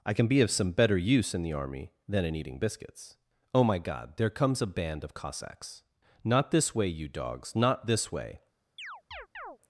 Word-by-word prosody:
I 105 - 0
can 115 +2 +3
be 135 +3 +6
of 110 -5 +4
some 95 -5 +2
better 105 +2 +5
use 110 +5 +3
in 90 - -2
the 85 -2 -4
army 70 -2 -8
than 100 -3 0
in 80 -1 -3
eating 70 -4 -9
biscuits. - - -7 0.4
Oh, 130 -1 +7
my 105 -6 +2
God, 80 -1 -9
there 110 - +2
comes 135 0 +1
a - - +1
band 80 -4 -5
of - - -11
Cossacks! - - -11 0.4
Not 130 +4 +3
this 160 -7 +3
way, 110 -4 +1
you 80 -3 -6
dogs, 65 - -8
not 120 +3 +2
this 115 -2 +1
way! - - -9
100 Hz, 190 wpm, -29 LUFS, 80-120 Hz, 0.4 s, Oh